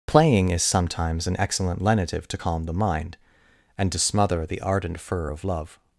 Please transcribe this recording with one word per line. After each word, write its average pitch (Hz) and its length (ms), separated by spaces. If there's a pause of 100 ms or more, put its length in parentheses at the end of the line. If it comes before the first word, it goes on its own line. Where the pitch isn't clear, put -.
Playing 131 420
is 85 140
sometimes 82 640
an 90 100
excellent 90 440
lenitive 92 460
to - 100
calm 82 300
the 82 80
mind, 87 440 (600)
and 98 140
to 90 60
smother 90 480
the - 160
ardent 92 380
fur 80 320
of 76 160
love. 82 340 (200)